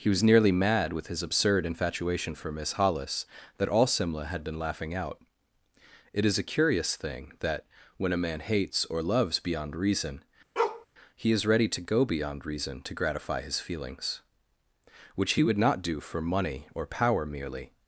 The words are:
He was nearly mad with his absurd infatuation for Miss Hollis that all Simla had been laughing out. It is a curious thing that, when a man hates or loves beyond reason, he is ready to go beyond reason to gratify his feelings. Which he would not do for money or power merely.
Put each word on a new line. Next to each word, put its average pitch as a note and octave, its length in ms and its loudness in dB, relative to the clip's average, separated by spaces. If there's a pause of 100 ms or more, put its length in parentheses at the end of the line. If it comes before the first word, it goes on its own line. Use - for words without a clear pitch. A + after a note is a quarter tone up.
He - 80 2
was G2 140 4
nearly A2 280 8
mad F#2 420 2
with E2 140 -6
his E2+ 140 -6
absurd F#2 420 2
infatuation E2+ 720 -2
for D#2 180 -8
Miss D2+ 200 -6
Hollis E2 560 -2 (320)
that G2 100 0
all A2+ 160 4
Simla E2 400 -2
had D#2+ 180 -6
been D#2+ 140 -6
laughing D#2+ 380 -6
out. F2 260 -6 (920)
It G#2 140 0
is G#2 140 4
a - 140 -6
curious C#3+ 420 2
thing - 460 -8
that, D#2 240 -2 (320)
when F#2 140 0
a F2 120 2
man E2 160 -2
hates G2+ 460 0
or E2 180 -4
loves G2 360 0
beyond D2+ 360 -4
reason, E2 480 -2 (920)
he A2 160 2
is G#2 120 2
ready A2 260 4
to - 100 -4
go A2 260 2
beyond D2 400 -4
reason D2 360 -6
to - 120 -10
gratify D2 480 -4
his C#2+ 160 -6
feelings. - 640 -8 (960)
Which G2 160 0
he G2+ 100 4
would G#2+ 160 4
not A2 240 2
do E2 180 -2
for - 220 -6
money E2+ 540 -2
or D#2+ 100 -4
power G#2+ 400 0
merely. C#2 480 -8 (140)